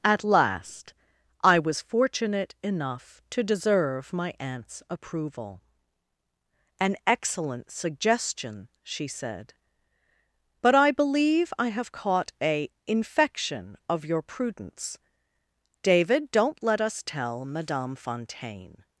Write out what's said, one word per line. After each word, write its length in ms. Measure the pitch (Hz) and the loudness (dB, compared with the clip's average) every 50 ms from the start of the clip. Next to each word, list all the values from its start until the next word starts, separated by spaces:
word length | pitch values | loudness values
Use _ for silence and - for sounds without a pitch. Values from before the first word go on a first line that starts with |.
| - | 4
At 200 | 208 208 202 - | 4 2 2 4
last 680 | 208 202 175 135 104 95 87 - - - - - - _ _ _ _ _ _ _ _ _ _ - | 4 6 6 6 4 0 -4 -8 -12 -18 -18 -20 -20 _ _ _ _ _ _ _ _ _ _ 4
I 160 | 185 175 170 | 6 6 6
was 220 | 147 160 147 - | 4 0 -2 -4
fortunate 720 | - _ - 226 262 262 - - 233 208 202 196 190 _ - _ - | -6 _ 2 2 2 2 0 -2 -2 -2 -2 -2 -4 _ -10 _ -4
enough 580 | 202 196 170 143 131 123 127 - - - - _ _ | -2 -2 -2 -2 -2 -4 -6 -10 -20 -20 -20 _ _
to 140 | - 247 226 | -4 -4 0
deserve 680 | 196 214 180 - 220 208 190 160 135 131 131 131 - - | 0 -2 0 2 4 4 4 4 2 -2 -4 -6 -6 -4
my 200 | 175 175 175 - _ | -4 -4 -4 -6 _
aunt's 420 | 139 135 127 123 113 _ - - - _ | -6 -6 -6 -8 -10 _ -18 -20 -10 _
approval. 720 | 175 - - - - 165 156 151 - 127 113 101 95 92 _ _ _ _ _ _ _ _ _ _ _ _ _ _ _ _ _ _ _ _ _ _ _ _ | -10 -10 -8 -8 -6 -4 -4 -4 -6 -8 -10 -10 -12 -16 _ _ _ _ _ _ _ _ _ _ _ _ _ _ _ _ _ _ _ _ _ _ _ _
"An 160 | 190 196 196 - _ | 0 0 0 0 _
excellent 640 | - 233 - - - - 190 160 143 123 120 - - | 0 0 0 -2 -6 -4 -4 -4 -4 -4 -6 -8 -12
suggestion," 960 | - - - 170 147 - - 220 233 240 - - - - - 117 107 101 95 - _ _ | -12 -6 -6 -6 -4 0 2 2 2 2 0 -8 -8 -8 -10 -10 -10 -12 -16 -18 _ _
she 260 | _ - - - 151 | _ -12 -8 -8 -8
said. 460 | 135 - - 139 117 104 87 107 - _ _ _ _ _ _ _ _ _ _ _ _ _ _ _ _ _ _ _ _ _ _ | -8 -8 -8 -8 -8 -8 -8 -12 -16 _ _ _ _ _ _ _ _ _ _ _ _ _ _ _ _ _ _ _ _ _ _
"But 120 | - 240 254 | 4 6 6
I 180 | 277 285 294 | 8 6 6
believe 600 | 277 - 294 285 277 294 294 302 311 330 349 - - - | 4 4 2 2 4 4 4 4 4 2 2 0 -2 -4
I 100 | 247 240 | -2 -2
have 220 | 202 233 240 - | -2 -4 -6 -6
caught 400 | - - - 208 185 185 - - _ _ | -10 -6 0 0 2 2 0 -2 _ _
a 280 | 139 156 156 147 151 - _ _ _ | 0 0 0 0 -2 -6 _ _ _
infection 920 | - 220 226 220 - - - 311 294 - - - - 151 110 90 98 104 _ _ | 0 0 0 0 0 4 4 4 4 2 -6 -6 -6 -6 -8 -10 -12 -16 _ _
of 160 | - 165 160 147 | -2 -2 -2 0
your 160 | 151 165 160 | -2 -2 -2
prudence, 760 | 156 - - - 254 233 202 - 101 85 _ - - - - - _ _ _ _ _ _ _ _ _ _ _ _ _ _ _ _ - | -2 -6 -6 -4 -4 -4 -4 -8 -12 -14 _ -12 -12 -12 -12 -14 _ _ _ _ _ _ _ _ _ _ _ _ _ _ _ _ 2
David 460 | 196 180 175 175 165 240 311 302 - | 4 4 6 6 4 2 0 0 2
don't 320 | - 220 220 294 - _ | 2 2 2 2 0 _
let 180 | - 226 214 214 | -2 0 0 0
us 220 | 220 220 - - - | 0 -2 -4 -6 -10
tell 400 | - - 147 123 120 120 120 131 | -8 -6 -4 -4 -4 -4 -6 -8
Madame 520 | 139 143 160 160 151 151 135 127 127 135 | -6 -6 -6 -4 -2 -2 -2 -2 -4 -8
Fontaine. 880 | 127 - 127 120 120 117 - - - - 117 104 95 92 - - - - _ _ _ | -6 -6 -6 -6 -6 -6 -10 -12 -10 -10 -10 -10 -12 -14 -16 -20 -20 -20 _ _ _